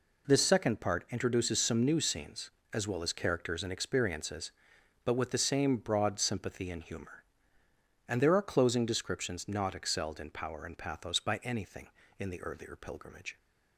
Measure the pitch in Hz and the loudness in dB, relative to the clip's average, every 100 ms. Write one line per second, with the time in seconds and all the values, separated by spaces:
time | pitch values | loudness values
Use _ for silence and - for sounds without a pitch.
0 | _ _ - 139 - 190 147 104 104 87 | _ _ 4 6 8 4 4 0 0 0
1 | - 120 123 120 113 110 - 117 127 160 | -2 -2 2 2 2 0 2 4 4 2
2 | - - 76 - - _ _ 117 101 87 | 0 -4 -8 -14 -16 _ _ -4 -2 -2
3 | 85 - 98 85 - 82 92 92 - 135 | -4 -2 0 0 -2 -4 -4 -6 0 2
4 | 110 78 - 80 - _ _ - _ _ | 2 -2 -8 -10 -12 _ _ -20 _ _
5 | - 123 120 123 - 139 139 123 - 104 | -2 0 0 0 2 2 2 2 2 4
6 | 104 98 - 98 101 - 90 85 - 82 | 4 2 -2 0 -4 -6 -8 -8 -10 -12
7 | - - _ _ _ _ _ _ _ _ | -12 -18 _ _ _ _ _ _ _ _
8 | - 120 143 190 196 - 127 120 113 113 | -4 4 6 4 4 4 4 4 2 0
9 | - 90 - 87 - 104 95 85 - - | -2 -6 -6 -8 -4 -2 -2 -4 -4 -2
10 | 78 78 76 - 80 78 80 78 - 78 | -4 -6 -12 -8 -8 -8 -10 -10 -8 -8
11 | 87 87 - 104 123 117 90 - - _ | -4 -2 -2 -4 -2 -6 -6 -14 -18 _
12 | - _ 98 90 - 76 76 71 - 71 | -20 _ -6 -6 -8 -10 -12 -12 -12 -12
13 | - - - - _ _ _ | -12 -14 -14 -14 _ _ _